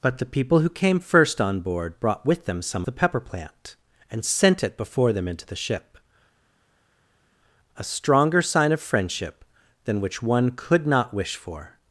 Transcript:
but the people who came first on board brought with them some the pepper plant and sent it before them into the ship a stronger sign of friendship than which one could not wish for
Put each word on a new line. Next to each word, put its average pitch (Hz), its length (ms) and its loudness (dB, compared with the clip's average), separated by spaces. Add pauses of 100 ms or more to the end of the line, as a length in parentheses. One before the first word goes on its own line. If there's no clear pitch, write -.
but 131 160 -2
the 127 80 -4
people 135 340 0
who 165 100 2
came 185 300 0
first 165 400 4
on 98 200 0
board 87 400 -4
brought 107 260 -2
with 170 200 0
them 90 160 -4
some 90 240 -6
the - 60 -4
pepper 131 300 -2
plant - 540 -14 (360)
and 113 120 -8
sent - 400 2
it - 140 -6
before 120 360 0
them 92 140 -2
into 85 200 -8
the - 80 -10
ship - 420 -8 (1800)
a 110 80 -12
stronger 156 600 2
sign 151 280 2
of 156 80 2
friendship - 640 -4 (420)
than 104 140 -2
which 98 220 -4
one 120 300 2
could 156 340 0
not 131 260 0
wish 101 260 -6
for 80 340 -14 (180)